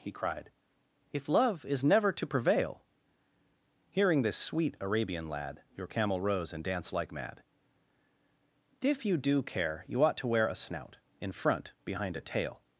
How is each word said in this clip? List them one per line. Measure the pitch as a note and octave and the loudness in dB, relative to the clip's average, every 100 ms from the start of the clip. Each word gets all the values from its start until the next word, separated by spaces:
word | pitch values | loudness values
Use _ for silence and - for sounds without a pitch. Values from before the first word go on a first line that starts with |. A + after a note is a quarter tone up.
he | G#2 | -8
cried, | - F2+ D#2 - _ _ _ _ _ _ | -4 -4 -4 -12 _ _ _ _ _ _
"If | C#3+ C#3+ | -8 2
love | F3 B3+ F3 | 2 2 -2
is | - C#3 | -4 0
never | C#3 G#3 G#3 | 4 4 4
to | - | -2
prevail! | E3 C3 B2+ G3+ F2 - _ _ _ _ _ _ _ _ _ _ _ | -2 0 2 2 0 -6 _ _ _ _ _ _ _ _ _ _ _
Hearing | F#3+ G3 D3+ | 2 4 6
this | A2+ - | 4 0
sweet | - D#3+ D#3+ - | -2 0 -2 -2
Arabian | G2 G#2+ G2 E2+ D#2+ | 0 0 0 -2 -4
lad | D2 C#2 C#2+ _ | -4 -6 -10 _
your | - F2+ | -10 -4
camel | A2+ G#2+ F#2 | 0 0 2
rose | G2+ G2 E2+ | 0 0 -2
and | D#2+ | -6
danced | E2+ F2+ - | -4 -4 -2
like | F2 E2 | -4 -4
mad; | D2+ B1 - _ _ _ _ _ _ _ _ _ _ _ _ _ _ | -8 -10 -12 _ _ _ _ _ _ _ _ _ _ _ _ _ _
If | C4+ C#4 | 0 0
you | G#3 E3 | 0 2
do | C#3 C#3+ | 4 2
care | A#2+ G2+ D#2+ D#2 - | 0 -2 -2 -4 -4
you | A#2+ | 2
ought | D3+ - | 2 2
to | B2 | 0
wear | A2+ G#2+ | 2 2
a | - | 0
snout | - D#2+ B1 - _ _ | -4 -6 -10 -20 _ _
in | G2 | -8
front, | - D#3 F#2+ - _ | -2 0 0 -4 _
behind | - F#2+ G2 - | -8 -4 -4 -6
a | |
tail." | - A2+ D#2 - _ | -4 -4 -4 -8 _